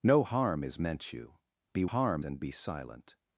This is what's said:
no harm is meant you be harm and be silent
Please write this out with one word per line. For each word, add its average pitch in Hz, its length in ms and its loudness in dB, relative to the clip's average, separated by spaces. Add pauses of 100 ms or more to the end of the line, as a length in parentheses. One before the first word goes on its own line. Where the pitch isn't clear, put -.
no 135 200 8
harm 107 400 0
is 67 160 -8
meant 82 340 -2
you 60 240 -14 (360)
be 92 120 2
harm 95 400 0
and 71 160 -6
be 69 120 -6
silent 62 640 -10 (220)